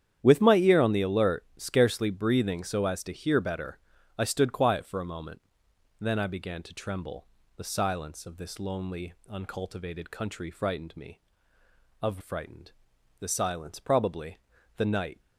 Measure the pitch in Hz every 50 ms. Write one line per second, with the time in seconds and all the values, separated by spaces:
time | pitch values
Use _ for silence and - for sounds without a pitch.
0 | _ _ _ _ - 120 143 - 208 226 220 185 180 185 185 165 127 110 104 101
1 | 95 95 95 110 110 95 82 80 _ _ _ - - - - 131 123 113 - -
2 | 113 107 95 92 107 110 123 127 110 98 90 85 90 - - 104 101 95 92 -
3 | - - 90 - - 151 151 127 90 87 82 80 76 64 - _ _ _ _ _
4 | _ _ _ - 113 - - - 143 127 - - 135 120 104 76 - - - 95
5 | 90 87 85 82 80 78 - - _ _ _ _ _ _ _ _ _ _ _ _
6 | 107 113 110 107 101 95 95 90 - 95 87 80 78 - - - - 101 98 95
7 | 85 73 - - _ _ _ _ _ _ _ - 95 - - - 101 95 92 87
8 | 76 78 78 - - - 85 85 107 95 - - 98 95 95 95 92 92 90 87
9 | 87 85 87 _ _ - 107 95 95 - - - 92 - - 95 90 87 85 87
10 | 85 - - - 110 101 - - 90 87 - - 104 98 92 78 82 80 - 80
11 | 73 82 85 _ _ _ _ _ _ _ _ _ _ _ _ _ _ _ _ _
12 | - 110 101 92 - - - 82 76 - - 78 85 - _ _ _ _ _ _
13 | _ _ _ _ 101 - - - 101 92 87 85 78 73 - - _ - 135 127
14 | 110 95 82 82 76 80 - _ _ _ _ _ _ _ _ - 110 104 104 101
15 | 90 76 - _ _ _ _